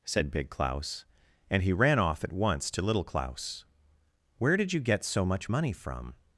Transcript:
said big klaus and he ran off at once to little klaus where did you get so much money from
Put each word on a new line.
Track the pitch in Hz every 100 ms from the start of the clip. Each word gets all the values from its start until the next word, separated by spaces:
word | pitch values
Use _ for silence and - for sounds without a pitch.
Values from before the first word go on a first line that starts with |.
said | - - 71
big | 76 69
klaus | - 65 67 71 - - _ _ _ _
and | 98
he | 95
ran | 90 135 139
off | 87 76
at | -
once | 90 107 73 -
to | -
little | 95 107
klaus | 82 76 65 64 - - - _ _ _ _ _ _ _
where | 127 190
did | 190
you | 175
get | 120 104
so | - 107
much | 92 92 -
money | 143 160
from | 90 - 64 62 - _